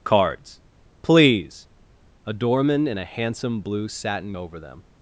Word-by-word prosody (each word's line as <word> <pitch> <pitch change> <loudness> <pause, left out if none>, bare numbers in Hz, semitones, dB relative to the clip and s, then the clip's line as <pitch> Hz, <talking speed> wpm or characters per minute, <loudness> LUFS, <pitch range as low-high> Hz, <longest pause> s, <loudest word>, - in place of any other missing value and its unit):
"Cards, - - 0 0.4
please!" 140 - +4 0.6
A 110 - -6
doorman 135 +7 0
in 105 - -5
a 95 - -7
handsome 115 +2 -5
blue 105 +2 -6
satin 100 -2 -7
over 85 -2 -12
them. 80 - -20
110 Hz, 130 wpm, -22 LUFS, 100-125 Hz, 0.6 s, please